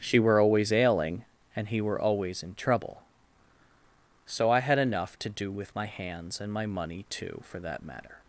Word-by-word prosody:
She 125 Hz, -, +5 dB
were 110 Hz, -2 st, +7 dB
always 105 Hz, 0 st, +5 dB
ailing, 110 Hz, -8 st, +4 dB, 0.3 s
and 105 Hz, -1 st, -5 dB
he 115 Hz, -1 st, -1 dB
were 105 Hz, -1 st, -2 dB
always 100 Hz, -4 st, 0 dB
in 90 Hz, +4 st, -13 dB
trouble; -, -, -1 dB, 1.2 s
so 115 Hz, 0 st, +1 dB
I 120 Hz, +1 st, +7 dB
had 140 Hz, +2 st, +3 dB
enough 110 Hz, -9 st, 0 dB
to 110 Hz, -, -5 dB
do 100 Hz, -2 st, -6 dB
with 100 Hz, -1 st, -9 dB
my 105 Hz, +1 st, -3 dB
hands 90 Hz, -3 st, -8 dB
and 100 Hz, +1 st, -7 dB
my 110 Hz, +1 st, -3 dB
money 90 Hz, -2 st, -6 dB
too, -, -, -8 dB
for -, -, -9 dB
that -, -, -8 dB
matter. -, -, -15 dB
105 Hz, 190 wpm, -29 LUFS, 95-110 Hz, 1.2 s, were